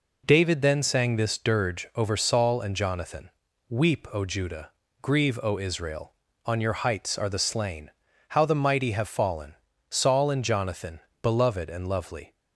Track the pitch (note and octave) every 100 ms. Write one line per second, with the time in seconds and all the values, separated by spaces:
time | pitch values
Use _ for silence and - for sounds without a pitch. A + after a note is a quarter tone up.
0 | _ _ - D3+ E3 D#3 C#3+ C#3+ C#3 C3
1 | A#2+ A2+ A2 - - A2 F#2 F2 - -
2 | G#2+ G#2 - B2 A#2+ A#2+ G#2 G2 G2 F2+
3 | E2 C#2+ - _ _ _ _ A#2 E3+ C#3
4 | - G#2+ G2 F#2+ F2+ D#2+ D#2 _ _ _
5 | - D3 D3 A#2+ A2 G2 G2 E2+ E2+ D#2
6 | D#2+ _ _ _ - A2+ A2+ G#2+ B2+ G#2
7 | - - G2+ F#2+ - A#2 G2+ D#2+ D2+ _
8 | _ _ _ D3+ D#3 D3+ C#3 C#3 B2+ G#2
9 | G#2 - G2+ E2 D2 - _ _ _ -
10 | C#3 C3 C#3+ C3+ A#2 G#2 F#2+ F2 F2 E2
11 | _ _ A#2 A2+ B2+ F#2+ E2 F2 F#2 F#2+
12 | E2+ D#2+ - _ _